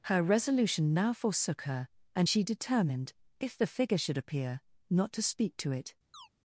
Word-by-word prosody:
Her 185 -4 +3
resolution 210 - +3
now 205 +8 +3
forsook 195 -8 0
her, 130 -2 -5 0.3
and 180 -2 +4
she 215 +3 +5
determined, 190 - -1 0.3
if 260 -2 -6
the 230 - +2
figure 240 -6 +1
should 150 -2 -1
appear, 135 -1 -4 0.3
not 190 +3 +2
to 220 - -3
speak 215 -1 0
to 145 - -3
it. 130 +1 -6
185 Hz, 165 wpm, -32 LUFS, 145-225 Hz, 0.3 s, she